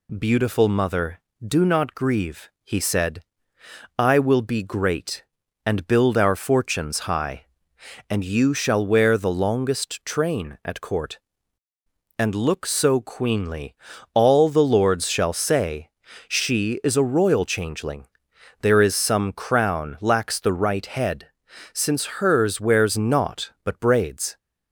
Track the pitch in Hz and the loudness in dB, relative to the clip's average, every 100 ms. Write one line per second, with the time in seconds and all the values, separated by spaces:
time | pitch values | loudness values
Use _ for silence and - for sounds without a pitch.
0 | _ 104 110 120 123 - 110 101 95 90 | _ -6 0 0 0 2 4 4 0 0
1 | 82 85 _ _ 110 147 180 160 143 - | -4 -8 _ _ -4 0 2 2 -2 -2
2 | 131 117 85 71 - _ _ 101 - - | -2 0 -2 -8 -20 _ _ -4 0 0
3 | 85 82 _ _ _ _ - - - - | -2 -4 _ _ _ _ -20 -20 -10 0
4 | 120 143 135 131 110 117 98 104 95 85 | 2 4 4 0 0 -6 -4 -2 0 -2
5 | - - _ _ _ _ 110 104 - 120 | -6 -14 _ _ _ _ -4 -4 2 2
6 | 127 113 98 92 - 131 - - 76 - | 4 4 2 0 0 0 0 -6 -6 -8
7 | - 82 76 67 _ _ _ _ - - | -4 -4 -4 -8 _ _ _ _ -20 -20
8 | _ 104 92 107 135 143 - 107 101 110 | _ -4 -2 0 0 0 -2 0 2 4
9 | 110 113 95 90 95 120 131 131 - - | 4 2 0 0 -2 -2 -4 -4 -8 -12
10 | - - 165 139 78 - - 87 - 92 | -8 -4 -2 -4 -8 -10 -12 -12 -6 -6
11 | 76 - _ _ _ _ _ _ _ _ | -6 -14 _ _ _ _ _ _ _ _
12 | _ - 113 101 127 185 - - 143 131 | _ -4 -2 0 0 -2 -4 0 2 0
13 | - - 123 110 85 80 69 _ - - | -2 -6 -2 -2 -4 -8 -12 _ -20 -20
14 | - 113 120 143 156 147 147 110 98 90 | -2 4 6 6 6 4 4 4 4 2
15 | - - 87 - - 151 87 76 - _ | -2 -2 -2 -2 0 0 0 -6 -12 _
16 | _ - - - - 117 104 120 - 123 | _ -20 -8 -6 -2 -2 -2 -2 -2 0
17 | 131 143 196 127 90 - 82 76 78 71 | 0 2 2 2 0 -4 -6 -8 -8 -10
18 | 65 _ _ _ - _ 107 107 104 - | -16 _ _ _ -20 _ 4 6 4 2
19 | - 107 101 - - 123 107 85 76 71 | 0 0 0 -6 -2 0 0 -2 -6 -6
20 | 107 113 104 - 104 90 104 101 - 131 | 0 0 -2 -2 -2 0 -2 -2 -6 -6
21 | 113 73 - _ _ - - - - 147 | -4 -6 -12 _ _ -20 -14 -6 -2 -2
22 | - - 196 143 107 - 107 110 107 107 | -4 -2 2 4 2 0 2 4 4 2
23 | 110 139 92 - - _ - - 117 123 | 0 0 0 -6 -14 _ -8 -2 2 2
24 | 78 67 - - _ _ _ | 0 -6 -10 -10 _ _ _